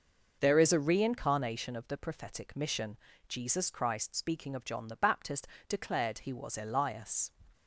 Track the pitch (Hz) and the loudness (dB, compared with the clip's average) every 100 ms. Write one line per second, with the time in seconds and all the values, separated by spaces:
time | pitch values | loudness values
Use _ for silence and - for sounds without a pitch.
0 | _ _ _ _ 139 151 165 170 143 185 | _ _ _ _ 6 8 8 6 4 4
1 | 220 240 147 143 123 113 - 120 - 143 | 4 2 2 2 0 -4 -6 -6 -6 -6
2 | - - 104 - - 139 143 - 110 107 | -6 -8 -10 -12 -10 -4 -2 -2 -4 -8
3 | - - _ - 123 185 180 - 123 110 | -20 -20 _ -6 -2 -2 -2 0 0 0
4 | - - - 165 139 135 - 120 113 113 | -4 -4 -4 -4 -4 -6 -4 -6 -6 2
5 | 208 - - 143 - - - 202 - 165 | 2 2 -4 -8 -8 -20 -6 -6 -2 0
6 | 117 110 - 120 117 107 107 127 143 110 | 0 -4 -8 -8 -8 -8 -2 0 0 -4
7 | 113 - - _ - _ | -8 -6 -6 _ -20 _